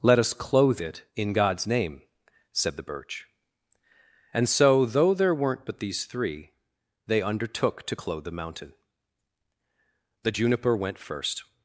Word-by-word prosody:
"Let 125 +2 +8
us 120 0 +3
clothe 130 -6 +3
it, 80 -2 -9
in 105 -2 -2
God's 100 -3 +2
name!" 100 - -1 0.5
said - - 0
the - - -10
birch. - - -10 1.1
And 120 0 +1
so, 135 -2 +7
though 145 - +4
there 190 -3 +3
weren't 135 -3 -2
but - - -9
these 100 -3 -3
three, 75 -12 -6 0.5
they 110 0 +2
undertook 110 +3 -2
to - - -4
clothe 75 - -7
the 85 - -8
mountain. 80 -1 -10 1.5
The 115 - +1
juniper 120 +2 +2
went 95 -2 -4
first. - - -5
115 Hz, 145 wpm, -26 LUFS, 95-125 Hz, 1.5 s, Let